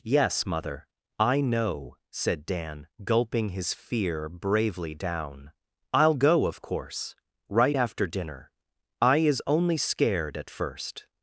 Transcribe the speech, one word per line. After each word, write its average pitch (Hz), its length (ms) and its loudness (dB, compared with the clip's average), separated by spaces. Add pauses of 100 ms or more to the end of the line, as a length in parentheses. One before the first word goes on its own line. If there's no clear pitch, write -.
"Yes, 123 420 2
Mother, 78 420 -4 (320)
I 127 220 4
know," 101 560 -2 (120)
said 80 360 -2
Dan, 80 420 -6 (160)
gulping 113 460 0
his 90 240 -4
fear 85 540 -2
bravely 90 680 -2
down. 78 560 -6 (420)
"I'll 156 220 4
go, 139 320 4
of 82 140 -4
course, - 540 -8 (320)
right 123 300 2
after 120 320 0
dinner. 80 440 -6 (500)
I 127 180 4
is 151 280 2
only 170 300 2
scared 87 600 0
at 78 120 -8
first. - 580 -8 (160)